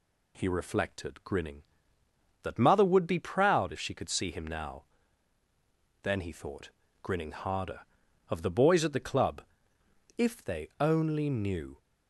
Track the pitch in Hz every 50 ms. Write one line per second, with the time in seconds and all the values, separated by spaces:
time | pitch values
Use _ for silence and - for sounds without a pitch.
0 | _ _ _ _ _ _ _ - 104 92 90 87 - - - 107 85 - _ -
1 | - 69 67 - _ - 101 92 82 76 71 73 - _ _ _ _ _ _ _
2 | _ _ _ _ _ _ _ _ - 82 - - 117 147 185 202 208 180 180 190
3 | 175 170 185 170 - - - 190 196 202 180 127 98 87 76 - - - - -
4 | - - - - 104 85 - 87 80 80 82 80 78 71 67 71 - _ _ _
5 | _ _ _ _ _ _ _ _ _ _ _ _ _ _ _ _ _ _ _ _
6 | - 98 101 98 82 85 76 - - 76 69 69 - - _ _ _ _ _ _
7 | - - 98 87 80 76 - - - 95 95 95 95 - - - - _ _ _
8 | _ _ _ _ _ _ 107 85 82 98 85 117 131 160 185 170 151 156 131 127
9 | - - - 135 110 80 71 - - _ _ _ _ _ _ _ _ _ _ _
10 | _ _ _ - 240 233 - - - - 90 78 - - _ _ 143 156 160 160
11 | 160 156 156 151 147 147 135 113 101 101 95 85 71 67 67 _ _ _ _ _
12 | _